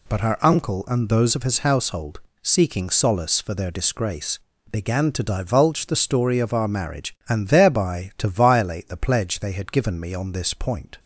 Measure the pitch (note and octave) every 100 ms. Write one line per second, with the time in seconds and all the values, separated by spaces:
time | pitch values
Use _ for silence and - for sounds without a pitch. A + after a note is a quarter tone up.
0 | - G#2+ A2 G#2+ D#3 E3 - F#2+ - B2
1 | A2 A2+ A#2 B2+ B2+ A#2+ C#3+ C3+ - E2+
2 | D2+ - - _ - - E3+ - F2+ -
3 | B2 G2 D#2+ - - G2 F#2 F2+ - -
4 | A2 D#2 - - _ _ - G#2+ G2 B2
5 | D3+ C3+ A2 F#2+ F2 B2+ D#3+ D3+ - -
6 | - C3 B2 B2 A2+ A#2 G#2+ G2+ E2 D2
7 | - - - A2+ G2 D#3 G3 A#2+ F#2 F2
8 | F#2+ - G#2 F2+ B2 B2 F#2 E2+ - F2
9 | - B2 F2+ - G#2 G2 F#2+ C#3 A2+ E2+
10 | E2+ F#2 F#2+ F2+ F2 - - A#2+ - -